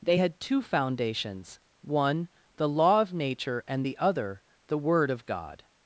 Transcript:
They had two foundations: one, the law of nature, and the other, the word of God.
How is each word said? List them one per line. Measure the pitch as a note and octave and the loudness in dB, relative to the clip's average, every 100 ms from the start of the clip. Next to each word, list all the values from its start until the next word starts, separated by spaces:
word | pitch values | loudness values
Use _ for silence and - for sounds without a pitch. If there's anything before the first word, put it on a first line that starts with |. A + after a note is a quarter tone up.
They | - | 4
had | F3+ F3+ - | 4 2 -2
two | - C4+ | -2 -2
foundations: | A#3 D#3+ C3 B2+ A2+ A2 G#2+ F#2+ F#2 - _ _ | 0 -2 0 0 -2 -2 -6 -10 -14 -20 _ _
one, | C#3 D3 C#3 D#3 E3+ _ _ - | -4 0 2 0 -4 _ _ -2
the | D3+ | -2
law | D3 E3+ G#3+ | 4 4 4
of | G#3 | 2
nature, | F3+ C#3 C3 - A#2+ - | -2 -2 -4 -4 -6 -4
and | C3+ | -4
the | C3+ - | -2 0
other, | F3+ E3+ G2+ F#2+ _ _ _ | 0 0 -4 -8 _ _ _
the | D3+ | -2
word | D3 E3+ C#3+ | 2 2 2
of | B2 | -2
God. | - F#2 D#2 D2+ _ _ | -4 -8 -8 -16 _ _